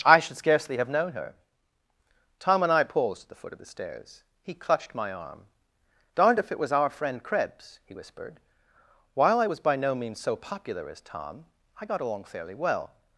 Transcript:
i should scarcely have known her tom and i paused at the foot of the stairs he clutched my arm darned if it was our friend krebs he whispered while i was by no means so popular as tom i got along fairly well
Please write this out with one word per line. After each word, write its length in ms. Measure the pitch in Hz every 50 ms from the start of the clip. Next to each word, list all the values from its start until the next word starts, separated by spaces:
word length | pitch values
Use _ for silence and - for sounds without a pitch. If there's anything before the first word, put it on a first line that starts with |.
| -
i 140 | 160 160 165
should 180 | 160 - 127
scarcely 400 | - - 160 156 147 - - 131
have 120 | 120 123 123
known 220 | 143 151 170 180 135
her 220 | 101 67 60 - _ _ _ _ _ _ _ _ _ _ _ _ _ _ _ _ _ _ _ _ _
tom 240 | - 185 190 190 180
and 80 | 165
i 120 | 165 160 139
paused 400 | - - 160 131 107 90 - -
at 60 | _
the 60 | -
foot 180 | - - - -
of 60 | -
the 60 | -
stairs 580 | - - - 95 85 65 57 - - - - _ _ _ _
he 120 | _ - 170
clutched 420 | - - - 165 - - - -
my 180 | 120 107 98 95
arm 320 | 90 82 69 71 87 95 _ _ _ _ _ _ _ _ _ _ _ _ _ _
darned 240 | - 175 226 240 214
if 120 | - -
it 80 | 156 -
was 120 | 156 120
our 180 | 143 143 147 139
friend 340 | - - 151 139 127 117 -
krebs 560 | - 214 190 107 85 - - - - - _ _
he 80 | _
whispered 480 | 95 82 85 - _ - 90 - 160 - _ _ _ _ _ _ _ _ _ _ _ _ _ _ _
while 260 | 135 143 180 220 240
i 60 | 226
was 160 | 208 165 -
by 160 | - 156 143
no 180 | 135 139 139 131
means 260 | 127 120 113 104 -
so 160 | - 131 113
popular 520 | - - - 202 196 _ - 101 87 78 71
as 120 | 78 -
tom 460 | _ - - 85 73 73 87 139 165 _ _ _ _ _ _ -
i 60 | 214
got 180 | 208 214 175
along 220 | 139 117 107 101 95
fairly 320 | - - 92 82 87 95
well 360 | 123 165 175 127 87 76 - _ _ _ _ _